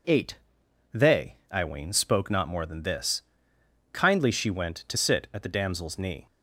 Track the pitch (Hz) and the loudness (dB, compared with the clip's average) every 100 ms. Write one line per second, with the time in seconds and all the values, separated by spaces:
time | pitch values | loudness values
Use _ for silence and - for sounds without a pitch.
0 | - 147 - - _ _ _ _ _ 113 | 4 2 2 -14 _ _ _ _ _ 4
1 | 147 110 65 - _ 95 80 71 78 104 | 6 6 0 -14 _ -2 -2 -4 -2 -2
2 | - 107 98 101 80 87 80 80 80 73 | 2 0 2 0 0 -4 -6 -6 -4 -4
3 | - - _ _ _ _ _ _ _ - | -4 -6 _ _ _ _ _ _ _ 2
4 | 180 196 131 - 110 92 85 85 - - | 2 4 2 2 -2 -2 -4 -6 -6 -2
5 | - 107 - 104 95 101 95 85 82 - | 0 0 -2 -12 -6 -2 -2 -4 -8 -6
6 | 95 76 _ _ | -6 -8 _ _